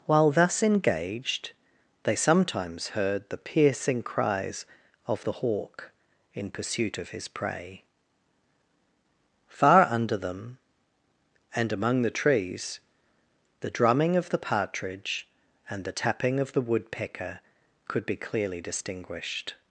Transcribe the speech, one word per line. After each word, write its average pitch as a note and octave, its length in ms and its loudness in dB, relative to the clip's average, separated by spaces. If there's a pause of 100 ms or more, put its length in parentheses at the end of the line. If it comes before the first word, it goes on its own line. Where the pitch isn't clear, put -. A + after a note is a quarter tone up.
While D#3 260 6
thus E3+ 320 4
engaged, A#2 880 0 (520)
they A2 120 2
sometimes A2+ 760 2
heard G2+ 400 -2
the A2 80 -6
piercing C3+ 680 2
cries G2 640 -2 (420)
of A2 160 -2
the A2 80 -2
hawk - 600 -4 (420)
in G2+ 180 -6
pursuit G#2 480 -4
of F2+ 120 -10
his F2+ 180 -10
prey; F#2+ 560 -8 (1600)
far D#3+ 360 8
under A2+ 340 0
them, F#2+ 400 -8 (1000)
and A2+ 160 0
among A#2 300 2
the A2+ 80 2
trees, G#2 720 0 (800)
the G#2 100 -6
drumming C#3 460 4
of F3 140 0
the F3 80 0
partridge - 920 -4 (420)
and G2 140 -8
the F#2 80 -6
tapping B2+ 500 -2
of C3+ 140 -4
the C3+ 80 2
woodpecker G#2 800 -4 (460)
could A2 180 -4
be G2 120 -4
clearly F#2+ 440 -4
distinguished. - 960 -10 (160)